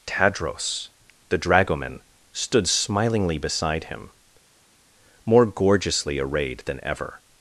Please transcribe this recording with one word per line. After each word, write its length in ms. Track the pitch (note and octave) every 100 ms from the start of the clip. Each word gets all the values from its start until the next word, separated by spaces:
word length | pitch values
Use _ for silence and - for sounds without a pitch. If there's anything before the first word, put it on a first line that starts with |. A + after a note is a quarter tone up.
| -
Tadros, 800 | - G3+ G3 D#2 - - - - _ _ _ _
the 80 | F2+
dragoman, 600 | F2 F2+ G2 D2 B1+ B1+ _ _ _
stood 340 | - - B2 F#2
smilingly 720 | - - G2+ A2+ A2+ F#2 D#2
beside 480 | D2+ - D#2+ D#2+
him, 240 | - - G#1 _ _ _ _ _ _ _ _ _ _ _
more 220 | - A#2 A2+
gorgeously 760 | - G2 G2+ F2 - D2 C#2
arrayed 440 | C2+ D2 C#2 B1+ -
than 180 | C#2
ever. 380 | - D2 - - _ _